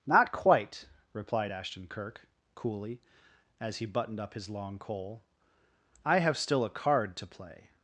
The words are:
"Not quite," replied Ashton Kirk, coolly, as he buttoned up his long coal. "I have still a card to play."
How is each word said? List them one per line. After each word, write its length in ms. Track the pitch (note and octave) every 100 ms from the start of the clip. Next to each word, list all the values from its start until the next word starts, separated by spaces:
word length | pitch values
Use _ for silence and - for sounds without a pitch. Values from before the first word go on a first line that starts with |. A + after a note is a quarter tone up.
"Not 260 | - F#3 -
quite," 540 | - F#3+ C#3+ G#2 - - - _
replied 380 | G#2+ G2+ A2+ G#2
Ashton 380 | F#2+ F#2 F#2+ F#2
Kirk, 400 | - G#2 - _ _ _
coolly, 460 | - A#2+ G#2 G#2 A#2+ _ _ _ _ _ _
as 180 | A#2 G#2
he 80 | A2
buttoned 340 | A2+ A2+ G#2+
up 140 | G#2
his 160 | A2 G2
long 280 | G#2 G2 G2
coal. 440 | - G2+ F#2+ A2+ _ _ _ _ _ _ _ _
"I 160 | D3+ F3+
have 180 | E3 C#3+
still 260 | - C#3+
a 60 | A2
card 460 | - D3 C#3 G#2 F2+
to 80 | F#2+
play." 440 | - F2+ - - _